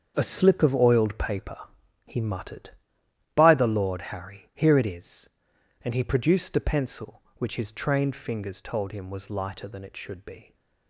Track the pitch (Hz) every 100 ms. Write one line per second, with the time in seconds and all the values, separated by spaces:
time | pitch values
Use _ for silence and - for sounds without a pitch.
0 | _ - 127 - 185 185 147 131 123 120
1 | 107 - - 101 - - - _ _ _
2 | _ 123 110 92 - - - - _ _
3 | _ _ _ - 160 147 120 107 98 90
4 | - 92 90 98 _ - 156 143 110 87
5 | - - - _ _ _ _ _ 123 117
6 | 120 131 147 185 - 147 - 151 131 -
7 | 113 _ _ _ 120 - 107 - - 139
8 | 139 131 - 110 98 92 - 113 98 107
9 | 92 98 - 101 98 95 98 101 98 -
10 | - 92 - 98 - _ _ _